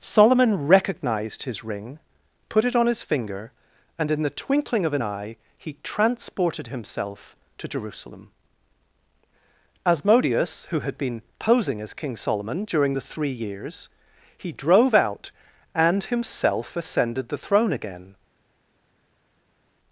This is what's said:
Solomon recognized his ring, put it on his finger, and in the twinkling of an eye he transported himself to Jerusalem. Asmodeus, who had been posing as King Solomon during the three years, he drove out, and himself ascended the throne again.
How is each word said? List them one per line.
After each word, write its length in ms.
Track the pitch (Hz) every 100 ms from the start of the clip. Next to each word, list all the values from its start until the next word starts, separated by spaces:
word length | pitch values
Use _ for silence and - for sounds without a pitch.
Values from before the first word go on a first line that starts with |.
Solomon 640 | - - 220 254 240 196 143
recognized 760 | 185 - - 135 110 107 -
his 200 | - 110
ring, 360 | 113 104 110 147 _ _ _ _ _
put 160 | 214
it 100 | 240
on 120 | 233 240
his 160 | 233
finger, 480 | - 143 107 98 110 _ _ _ _ -
and 100 | 151
in 140 | 151
the 80 | 151
twinkling 520 | - - 285 294 220
of 120 | 165
an 80 | 139
eye 340 | 110 101 104 113 _ _
he 180 | 165 -
transported 880 | - - 220 247 - - 175 - 117
himself 680 | 127 104 - 101 101 - _ _ -
to 100 | -
Jerusalem. 640 | 139 107 - - 95 98 _ _ _ _ _ _ _ _ _ _ _ _ _ _ _
Asmodeus, 840 | 180 165 196 240 156 117 175 - -
who 100 | 160
had 160 | 123 -
been 240 | 131 117 _ _
posing 440 | - 247 156 107
as 120 | 107
King 220 | - 147
Solomon 480 | 113 - 104 101 143
during 320 | 214 143 143
the 80 | 135
three 300 | - - 147
years, 580 | 123 107 98 123 - - _ _ _ _ _
he 140 | 185
drove 420 | - 147 190 254
out, 380 | 208 113 101 - _ _ _ _
and 300 | - 165 196
himself 720 | - 240 233 - 107 101 - 170
ascended 520 | - - 120 120 120
the 80 | 143
throne 360 | - 202 233
again. 440 | 139 104 90 92 95 _ _ _ _ _ _ _ _ _ _ _ _ _ _ _ _ _